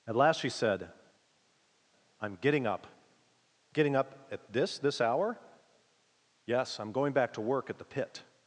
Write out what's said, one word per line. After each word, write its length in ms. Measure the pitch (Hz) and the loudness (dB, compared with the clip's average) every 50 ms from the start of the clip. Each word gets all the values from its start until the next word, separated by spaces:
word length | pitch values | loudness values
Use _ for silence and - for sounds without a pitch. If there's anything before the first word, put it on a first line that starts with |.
| _ | _
At 80 | 117 107 | -2 2
last 260 | 120 139 160 160 - | 4 4 4 4 2
she 100 | - 131 | -2 -4
said: 440 | - - 127 110 98 87 87 85 - - - - _ _ _ _ _ _ _ _ _ _ _ _ _ _ _ _ _ _ _ _ _ _ | -2 0 0 0 0 0 -4 -12 -16 -20 -20 -20 _ _ _ _ _ _ _ _ _ _ _ _ _ _ _ _ _ _ _ _ _ _
"I'm 180 | 107 104 98 | -8 -8 -8
getting 280 | 87 113 139 147 147 123 | 0 0 2 2 2 0
up." 220 | 107 95 - - - - - _ _ _ _ _ _ _ _ _ _ _ _ _ _ _ | -2 -2 -4 -8 -16 -20 -20 _ _ _ _ _ _ _ _ _ _ _ _ _ _ _
"Getting 220 | 151 151 143 139 | 2 2 4 4
up 320 | 135 135 - - - - - | 2 0 0 -6 -20 -12 -12
at 200 | 104 - - - | -12 -12 -12 -2
this 280 | 101 120 165 - - - | 0 0 0 0 -2 -2
this 220 | 135 143 139 - | -2 -2 2 2
hour?" 380 | 120 113 123 151 190 220 233 - - - - - _ _ _ _ _ _ _ _ _ _ _ _ _ _ _ _ _ | 2 2 2 0 0 -2 -4 -8 -14 -20 -20 -20 _ _ _ _ _ _ _ _ _ _ _ _ _ _ _ _ _
"Yes, 340 | - 120 123 127 - - - | -2 0 0 0 -2 -6 -8
I'm 120 | 107 107 | -8 -4
going 220 | 104 131 143 147 131 | -2 0 0 2 2
back 200 | 139 123 113 - | 2 0 2 -2
to 80 | 117 | -4
work 280 | 107 113 135 131 - - | -2 -2 -2 -2 -2 -6
at 80 | 104 | -10
the 80 | - - | -12 -12
pit." 380 | _ - 139 123 - - - - _ _ _ _ | _ -6 -6 -6 -6 -8 -18 -18 _ _ _ _